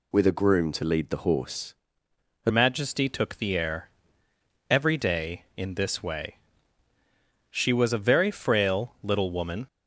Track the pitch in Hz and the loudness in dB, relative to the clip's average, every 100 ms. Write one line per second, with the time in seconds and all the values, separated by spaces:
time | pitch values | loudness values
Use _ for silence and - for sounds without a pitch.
0 | _ 101 95 85 101 92 82 73 80 82 | _ 4 4 4 4 4 2 -2 0 0
1 | 76 76 90 73 62 - - _ _ _ | 0 -4 0 0 -2 -12 -12 _ _ _
2 | _ _ _ _ - 110 127 131 139 - | _ _ _ _ 0 4 2 0 -6 -4
3 | 135 - 110 - 104 90 82 80 - _ | -4 -2 -6 -4 -4 -2 -2 -6 -10 _
4 | _ _ _ _ _ _ _ 135 156 156 | _ _ _ _ _ _ _ 0 2 0
5 | 107 85 80 87 _ - 95 90 98 - | -2 -2 -4 -10 _ -8 -6 -2 -4 -4
6 | 90 78 87 _ _ _ _ _ _ _ | -6 -8 -10 _ _ _ _ _ _ _
7 | _ _ _ _ _ - - 123 120 113 | _ _ _ _ _ -4 0 2 2 2
8 | 104 143 202 - - 107 98 95 120 _ | 4 4 2 -2 0 2 2 0 -4 _
9 | 101 101 95 87 87 90 131 _ | -2 0 0 -2 -4 -6 -10 _